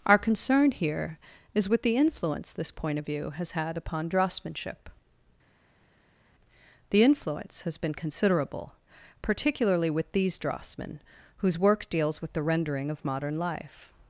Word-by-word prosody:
Our 205 +1 +9
concern 260 +7 +5
here 160 -4 -4 0.3
is 210 -1 +2
with 230 +1 +2
the 235 -2 +2
influence 255 - 0
this 160 - -3
point 150 -2 -4
of 150 0 -6
view 150 0 -5
has 170 +2 -3
had 160 0 -4
upon 160 -1 -5
draughtsmanship. 185 +1 -2 2.0
The 205 +3 +6
influence 245 - +1
has 165 -3 -1
been 160 -2 -4
considerable, 160 0 0 0.5
particularly 210 - +2
with 160 +1 -3
these 190 -3 +3
draughtsmen - - -5 0.4
whose 185 -4 +2
work 205 +3 +3
deals 155 -2 0
with 160 - -8
the 160 - -2
rendering 150 -3 -1
of 155 0 -8
modern 145 +2 -4
life. 165 -4 -7
165 Hz, 140 wpm, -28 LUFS, 155-205 Hz, 2.0 s, Our